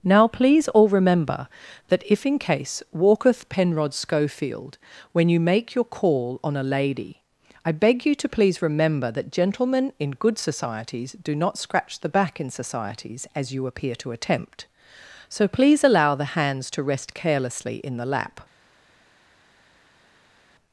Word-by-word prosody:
"Now 205 +4 +7
please 270 +6 +4
all 215 0 +7
remember 180 -5 +2 0.4
that 185 - +3
if 210 +3 +2
in 280 +1 +1
case 145 - -3
Walketh 210 +8 +3
Penrod 160 -6 0
Schofield, 150 -2 -4 0.3
when 170 0 +3
you 170 0 +4
make 195 +10 +1
your 240 -1 +1
call 135 - -1
on 150 -2 -3
a 135 - -3
lady 135 0 -3 0.4
I 165 - +1
beg 235 - +3
you 295 -1 +3
to 290 - -4
please 195 -7 +2
remember 155 -6 0
that - - -7
gentlemen 250 +9 0
in 145 -1 -3
good 220 - 0
societies 120 -3 -6
do 150 -3 -4
not 175 +6 -1
scratch - - -3
the 170 - -5
back 195 +1 0
in 140 -5 -6
societies 115 -1 -9
as 135 -3 -5
you 130 -1 -5
appear 130 0 -6
to 125 -1 -10
attempt; 115 - -5 0.6
so 205 -2 0
please 285 +3 +5
allow 150 - +6
the 145 0 -5
hands 140 -4 -2
to 150 - -5
rest 140 -1 -4
carelessly 130 -5 -3
in 130 -4 -8
the 120 - -7
lap. 140 - -4
160 Hz, 155 wpm, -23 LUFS, 135-210 Hz, 0.6 s, Now